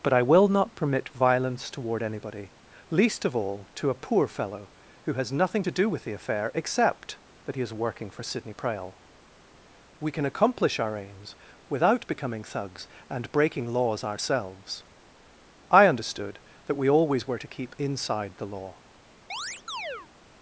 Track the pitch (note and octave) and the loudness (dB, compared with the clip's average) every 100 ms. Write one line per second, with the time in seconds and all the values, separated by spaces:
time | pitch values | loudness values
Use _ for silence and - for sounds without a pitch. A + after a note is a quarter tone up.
0 | D3 B2+ B2 E3+ G3+ G3 G3 - D3 C3+ | 4 4 8 8 8 4 0 -2 0 0
1 | - A#2+ B2+ B2+ C3 B2+ - - A#2 A2+ | -4 2 4 4 0 -6 -10 -8 -4 -4
2 | A2 G#2+ G#2+ G#2 G2 - - - - D#3+ | -4 -6 -10 -12 -14 -18 -20 -20 -2 2
3 | A3+ - - A#2+ G2 G2+ G2+ - C#3+ B2 | 2 2 -2 -2 -2 -6 -10 -4 -2 -2
4 | - G#3+ C3+ - G#2+ G#2 G2+ - - - | 2 2 2 -2 -6 -6 -14 -20 -20 -10
5 | - C3 A#2 C#3 F#3 G#3+ F3 D3 G#3+ D3+ | -6 -4 -2 0 0 0 -2 0 0 0
6 | - G2+ - G#2+ A2 E3+ - - A#3 - | -6 -8 -4 -2 -2 -4 -4 2 2 0
7 | - - - - - C3 A2+ A2 A#2 - | -14 -16 -20 -14 -8 -6 -6 -2 -4 -4
8 | G#2 - A#2 B2+ A2+ G#2 B2+ G#2 F#2 - | -12 -10 -8 -8 -8 -6 -4 -4 -8 -14
9 | - - - - - - - - - - | -20 -20 -20 -20 -20 -20 -20 -20 -20 -6
10 | D3+ D3+ C#3 - A3+ B3 E3 - A2 G#2+ | -6 -2 -2 4 2 4 0 2 -2 -2
11 | G2 G2 G#2 - - - - C3+ E3+ B3 | -8 -14 -18 -20 -20 -20 -6 2 4 2
12 | - D#3 B2+ A2+ G#2+ A#2+ G2+ F#2 - - | -2 -6 -4 -6 -6 -6 -6 -10 -18 -20
13 | - C3+ A#2 D3 D#3 - A#2+ A#2+ B2 G#2 | -10 -8 -2 2 2 0 -2 0 0 0
14 | G#2+ G#2 - C3+ F#2+ G2 - - - - | -4 -6 0 -2 -2 -12 -12 -14 -14 -20
15 | - - - - - - - F#3 G3+ C#3 | -20 -20 -20 -20 -20 -20 6 8 8 6
16 | - - G2+ - - - - C#3 C3+ D3 | -4 -8 -8 -10 -20 -18 -6 0 4 6
17 | D#3+ C3+ G#2+ A#2+ - - B2 - C#3+ C3+ | 4 0 -2 -6 -6 -10 -10 -4 -4 -4
18 | - G#2+ G2+ F#2 G#2 G2+ F#2+ - - - | -4 -4 -4 -8 -10 -8 -12 -14 -20 -20
19 | - - - B5+ - - C6+ C6+ F5 C5 | -20 -20 -16 -12 -12 -14 -12 -10 -8 -10
20 | - - - - | -14 -20 -20 -20